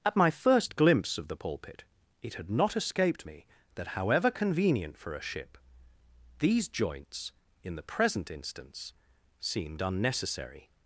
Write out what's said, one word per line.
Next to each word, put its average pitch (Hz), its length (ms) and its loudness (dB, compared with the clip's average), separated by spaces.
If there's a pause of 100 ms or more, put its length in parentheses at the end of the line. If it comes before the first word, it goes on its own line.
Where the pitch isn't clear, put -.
At 208 120 0
my 175 160 6
first - 440 2
glimpse 151 420 4
of 78 100 -10
the 82 80 -6
pulpit, - 500 -8 (380)
it 113 140 -10
had 85 140 -10
not 156 280 2
escaped - 500 0
me 76 220 -14 (300)
that 90 120 -8
however 131 420 4
convenient 160 680 2
for - 180 -8
a 73 60 -8
ship, - 360 -10 (840)
these 214 300 2
joints - 640 -4 (300)
in 90 120 -6
the 76 80 -8
present 196 480 -2
instance - 600 -14 (480)
seemed 78 400 -6
unnecessary. 92 880 -4 (160)